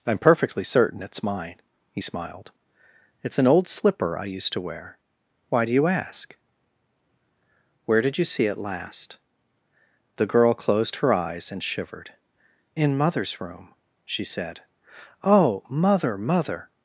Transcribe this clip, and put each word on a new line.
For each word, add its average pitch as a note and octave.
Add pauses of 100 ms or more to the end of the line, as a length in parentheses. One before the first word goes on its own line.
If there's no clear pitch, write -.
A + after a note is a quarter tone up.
"I'm A2+
perfectly D3
certain G2+
it's -
mine," F#2 (320)
he G2+
smiled. F2 (720)
"It's -
an C3
old F3
slipper E2+
I G2
used F#2+
to G2+
wear. E2 (520)
Why A#2
do A#2
you C#3
ask?" - (1500)
"Where A2+
did C3+
you F3
see -
it G#2
last?" F#2+ (1000)
The G#2+
girl A#2
closed A2
her C3
eyes E2+
and F#2+
shivered. - (640)
"In D3
mother's C#3+
room," F2+ (300)
she -
said. E2+ (600)
"Oh, F3
mother, D#3
mother!" A2+ (140)